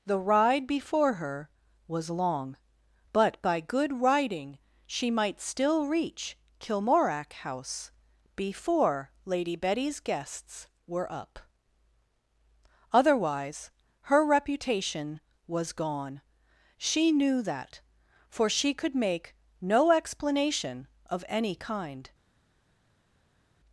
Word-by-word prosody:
The 200 0 +1
ride 215 +8 +4
before 285 0 +1
her 145 -5 -8 0.4
was 165 0 -5
long, 170 -6 -2 0.5
but 215 -1 +3
by 175 -3 +1
good 260 - -2
riding 210 - +1 0.3
she 245 -1 -1
might 215 -5 0
still 295 +3 +1
reach 320 +1 -3 0.2
Kilmorack 210 - +1
House 130 -3 -8 0.5
before 195 - 0
Lady 175 -2 -2
Betty's 250 - -1
guests - - -7 0.2
were 175 +1 -4
up. - - -11 1.5
Otherwise 155 - +3 0.3
her 290 +2 +5
reputation 245 - 0 0.3
was 170 -1 -3
gone. 140 -3 -5 0.6
She 320 +1 +3
knew 275 -4 +3
that, - - -7 0.5
for 225 -2 +1
she 285 +7 +3
could 320 +1 -4
make 190 -9 -1 0.3
no 230 - +5
explanation 285 - +1 0.2
of 180 +1 -4
any 215 -5 -2
kind. 155 - -8
210 Hz, 100 wpm, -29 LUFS, -, 1.5 s, her